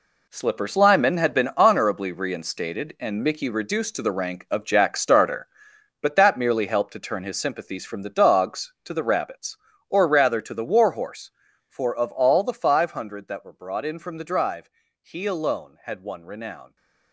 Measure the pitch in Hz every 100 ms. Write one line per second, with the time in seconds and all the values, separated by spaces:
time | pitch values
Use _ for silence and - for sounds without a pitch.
0 | _ _ _ - 123 - 101 190 202 190
1 | 123 175 160 131 127 - 214 180 107 95
2 | 95 85 95 87 80 - 85 90 113 -
3 | 120 101 135 151 135 107 107 214 220 -
4 | 107 95 90 90 - 107 - 104 95 -
5 | - 120 87 60 - _ - _ _ _
6 | 147 - 202 123 120 113 98 107 101 104
7 | - 98 95 92 143 120 - 92 - 104
8 | 98 - 196 98 92 - - _ - 160
9 | 117 92 73 - - - _ _ _ 196
10 | 165 147 131 113 - 110 120 220 214 120
11 | 90 - - _ _ _ _ - 123 117
12 | 120 - 127 160 202 220 160 143 170 143
13 | 107 104 98 98 95 82 92 98 147 160
14 | 180 160 160 180 117 85 _ _ _ _
15 | _ 170 202 175 156 104 71 76 - 101
16 | 95 90 85 107 113 80 64 _ _ _
17 | _